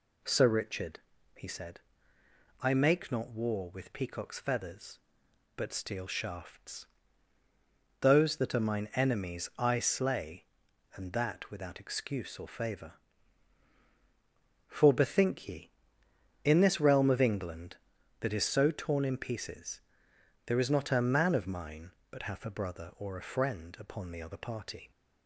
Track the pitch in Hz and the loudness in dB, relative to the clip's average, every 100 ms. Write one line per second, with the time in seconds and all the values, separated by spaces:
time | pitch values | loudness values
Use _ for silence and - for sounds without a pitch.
0 | _ _ - - 127 110 104 - 85 - | _ _ -4 6 6 6 -2 -6 -8 -8
1 | _ _ _ - 95 - 85 - _ _ | _ _ _ -12 -12 -8 -10 -12 _ _
2 | _ _ _ _ _ _ 127 135 147 180 | _ _ _ _ _ _ 0 4 4 2
3 | - 120 110 110 117 104 90 95 - - | 0 -4 -4 -4 -2 -2 -4 -8 -12 -6
4 | 131 - 101 - - 123 90 92 - - | -6 -6 -8 -6 -2 -2 -4 -12 -18 -20
5 | _ _ _ _ _ - 87 - - 95 | _ _ _ _ _ -8 -6 -6 -6 -6
6 | 90 - 104 87 - - - - - _ | -4 -4 -4 -8 -12 -20 -16 -16 -16 _
7 | _ _ _ _ _ _ _ _ _ _ | _ _ _ _ _ _ _ _ _ _
8 | 135 143 156 - 127 123 110 104 104 - | 6 6 6 0 0 2 0 0 -2 0
9 | 135 113 92 87 - - 120 120 - - | 0 0 -4 -6 -8 -2 0 0 -2 -2
10 | 131 120 78 82 _ _ _ _ _ - | -2 -2 -6 -12 _ _ _ _ _ -10
11 | 92 110 117 - - 98 92 - - - | -6 -2 -4 -6 -12 -10 -10 -10 -10 -10
12 | - 139 - - 85 - 117 95 - - | -6 -8 -8 -12 -12 -6 -6 -6 -10 -18
13 | _ _ _ _ _ _ _ _ _ _ | _ _ _ _ _ _ _ _ _ _
14 | _ _ _ _ _ _ _ - 151 123 | _ _ _ _ _ _ _ 6 8 8
15 | 135 - 190 131 - 82 - _ _ _ | 4 4 2 0 -10 -12 -14 _ _ _
16 | _ _ _ _ 143 160 196 - 147 139 | _ _ _ _ 4 6 6 6 6 6
17 | 135 123 127 101 87 80 87 - _ _ | 6 6 4 2 -4 -8 -12 -16 _ _
18 | _ _ 113 104 - - 147 156 - 143 | _ _ -4 -2 0 2 2 2 -2 0
19 | 139 127 - 117 - 78 - - _ _ | 0 -2 -4 -6 -6 -10 -12 -16 _ _
20 | _ _ _ _ - 120 123 143 135 127 | _ _ _ _ -2 0 2 2 2 2
21 | 123 139 175 143 95 90 80 78 87 _ | 2 2 2 0 0 -6 -8 -12 -14 _
22 | _ - - 95 110 101 92 87 85 - | _ -10 -8 -6 -8 -4 -6 -6 -12 -10
23 | 101 92 - - 135 95 82 - 104 - | -8 -8 -6 -2 -2 -2 -12 -14 -10 -8
24 | 90 85 80 95 - 110 - - - _ | -8 -8 -10 -10 -8 -8 -10 -14 -18 _
25 | _ _ | _ _